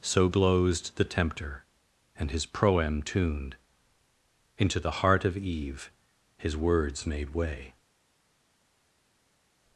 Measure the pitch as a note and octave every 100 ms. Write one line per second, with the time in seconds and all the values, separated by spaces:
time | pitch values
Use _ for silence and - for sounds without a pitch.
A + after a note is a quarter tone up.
0 | - G2 F#2 F#2+ F#2+ F#2 F2+ E2+ - -
1 | G2 - E2 - D2 C#2 _ _ _ _
2 | _ - D2+ D#2+ - - G#2+ F2+ D#2 D2+
3 | D2 G2 E2+ D2 C2+ - _ _ _ _
4 | _ _ _ _ _ - G2+ F2+ D#2+ -
5 | F#2+ F#2+ G2 F#2+ F#2+ D#2+ C#2 C#2 - _
6 | _ _ _ _ E2+ D2+ E2 E2+ D2 C#2+
7 | E2 D2 C#2+ E2 E2 C#2+ C2+ _ _ _
8 | _ _ _ _ _ _ _ _ _ _
9 | _ _ _ _ _ _ _